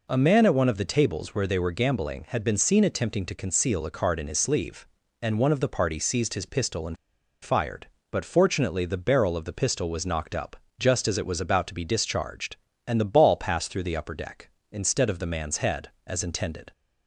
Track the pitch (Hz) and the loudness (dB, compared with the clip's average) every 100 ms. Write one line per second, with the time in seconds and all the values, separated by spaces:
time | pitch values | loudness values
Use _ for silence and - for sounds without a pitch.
0 | - 131 143 214 220 131 127 101 95 143 | -2 2 6 6 6 6 4 2 0 4
1 | 135 80 - 104 98 95 90 87 127 123 | 4 2 -4 -2 0 2 0 0 0 0
2 | 73 69 - 120 104 104 - 208 196 - | -2 -6 -6 -2 0 0 2 4 4 2
3 | 113 107 90 - 95 - 139 92 80 - | -4 -2 -6 -6 -4 -2 0 0 -4 -2
4 | 95 80 73 - - 143 76 - - _ | 0 0 -2 -4 0 0 -2 -10 -20 _
5 | _ _ 113 107 135 147 - - 87 80 | _ _ -2 2 2 2 -2 0 0 0
6 | - 123 113 104 87 - 117 87 82 82 | -2 -2 -2 -4 -4 -2 -2 -4 -6 -8
7 | _ _ _ _ - 120 69 50 - _ | _ _ _ _ 0 0 0 -8 -18 _
8 | _ 98 - 170 185 - 113 90 87 92 | _ -6 0 4 4 2 0 0 -2 -2
9 | 90 139 98 85 80 - 131 - 87 82 | 2 2 2 0 -6 -4 -4 -2 -4 -2
10 | 90 82 - 80 - - _ - 127 123 | -2 -2 -2 -8 -8 -14 _ 0 2 2
11 | - 98 90 85 90 95 87 87 85 110 | 0 -2 -2 -4 0 0 0 -8 -4 -2
12 | - 92 76 - - - _ _ - 117 | 0 -4 -4 -8 -12 -12 _ _ -2 0
13 | 107 143 139 87 - 85 - 98 90 80 | 4 6 6 4 0 -2 -2 -4 -4 -4
14 | - 78 62 - - _ _ 104 98 - | -6 -10 -10 -12 -20 _ _ -6 -2 0
15 | 117 87 85 82 78 - 110 73 - _ | 0 0 -4 -4 -4 -2 -2 -4 -8 _
16 | - 90 92 - 90 78 - _ _ _ | -8 -6 -4 -4 -6 -6 -14 _ _ _